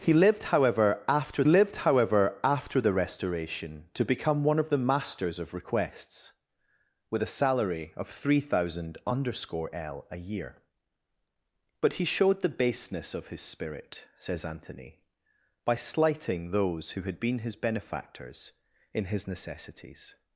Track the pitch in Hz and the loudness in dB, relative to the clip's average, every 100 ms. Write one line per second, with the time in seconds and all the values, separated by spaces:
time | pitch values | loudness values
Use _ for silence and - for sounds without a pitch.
0 | - 156 196 214 - 156 131 110 107 - | 6 6 6 4 0 4 4 6 4 4
1 | - 147 139 - 139 180 202 - 160 131 | 0 0 0 2 6 6 4 2 4 4
2 | 110 104 98 - 135 143 - 135 113 95 | 4 4 4 2 0 0 0 2 2 2
3 | 87 - 92 87 80 - 80 78 78 - | 0 -2 -2 -4 -4 -8 -8 -12 -12 -2
4 | 113 127 156 147 147 151 156 143 127 139 | 0 2 0 2 2 2 0 0 2 0
5 | - - 90 87 82 90 - 113 85 - | -2 -4 -4 -4 -6 -8 -2 -2 -2 -6
6 | - - - _ _ _ _ _ _ _ | -8 -8 -8 _ _ _ _ _ _ _
7 | _ 110 92 - 135 131 101 82 78 - | _ -2 2 4 4 2 0 -2 -8 -10
8 | 85 - 143 147 143 92 87 82 82 80 | -10 -6 2 2 2 0 0 -4 -8 -8
9 | - 127 127 - - 82 80 85 78 69 | -4 -2 -2 -2 -4 -4 -6 -8 -8 -10
10 | - 87 90 104 67 - _ _ _ _ | -12 -12 -8 -8 -8 -14 _ _ _ _
11 | _ _ _ _ _ _ _ _ 147 - | _ _ _ _ _ _ _ _ -2 0
12 | 175 - 196 196 165 - 123 120 - 90 | -2 2 2 4 -2 0 0 0 -2 -2
13 | - 90 - 82 - - 80 71 - - | -4 -6 -6 -4 -4 -4 -8 -8 -12 -14
14 | - - - 85 82 78 - 73 64 _ | -14 -12 -4 -4 -4 -8 -12 -16 -16 _
15 | _ _ _ _ _ _ - 120 - - | _ _ _ _ _ _ -2 2 2 4
16 | 156 151 - 90 85 101 95 82 - 101 | 2 2 -2 -2 0 0 2 0 -4 -4
17 | 92 87 117 123 113 107 117 110 - 73 | -6 -4 -2 -2 -4 -4 -2 -4 -6 -8
18 | - - 64 69 - _ _ _ _ 107 | -8 -16 -10 -6 -6 _ _ _ _ -8
19 | 95 104 98 90 - 80 - - - - | -4 -4 -2 -2 -4 -4 -8 -10 -14 -12
20 | - - _ | -12 -14 _